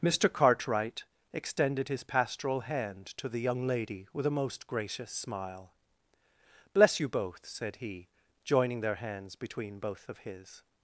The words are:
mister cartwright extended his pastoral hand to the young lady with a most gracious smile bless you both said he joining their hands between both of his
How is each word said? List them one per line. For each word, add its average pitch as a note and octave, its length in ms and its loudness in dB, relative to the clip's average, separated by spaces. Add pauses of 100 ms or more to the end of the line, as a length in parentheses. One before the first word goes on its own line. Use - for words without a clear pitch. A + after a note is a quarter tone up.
mister E3+ 240 4
cartwright A#2+ 760 4 (280)
extended C#3 560 0
his C#3 160 -4
pastoral C3+ 580 0
hand G#2+ 440 -6 (120)
to - 120 -8
the A#2 100 -4
young B2 280 0
lady A2 440 -2
with C#3 140 -4
a D3 60 2
most C#3 340 -4
gracious A2+ 460 -6
smile F#2+ 640 -8 (1000)
bless - 260 8
you D3 80 -2
both G2+ 380 -4
said - 300 -8
he F#2 340 -10 (340)
joining B2 380 2
their G#2+ 140 0
hands G2 400 -8
between G#2 440 -8
both G2+ 300 -6
of A2 120 -12
his F#2+ 440 -14 (200)